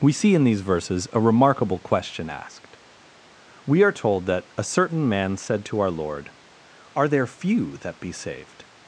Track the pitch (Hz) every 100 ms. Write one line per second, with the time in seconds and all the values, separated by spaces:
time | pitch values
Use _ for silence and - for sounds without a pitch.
0 | 139 147 214 180 131 104 95 87 - 90
1 | 92 113 113 113 135 131 117 92 - 98
2 | - - 80 71 - - - - - -
3 | - - - - - - - 156 202 -
4 | 113 95 92 90 - - 104 - 180 165
5 | 139 98 95 95 - 110 107 110 95 80
6 | 76 73 71 - - - - - - 143
7 | 147 143 123 - 175 226 80 - 90 -
8 | 90 - 85 65 73 - - -